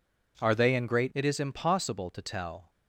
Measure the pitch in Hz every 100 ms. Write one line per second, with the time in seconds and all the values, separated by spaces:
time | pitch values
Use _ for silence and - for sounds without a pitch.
0 | _ _ _ _ 113 110 123 127 120 117
1 | 131 143 143 143 139 - 165 190 - 101
2 | 90 - - 101 85 82 87 _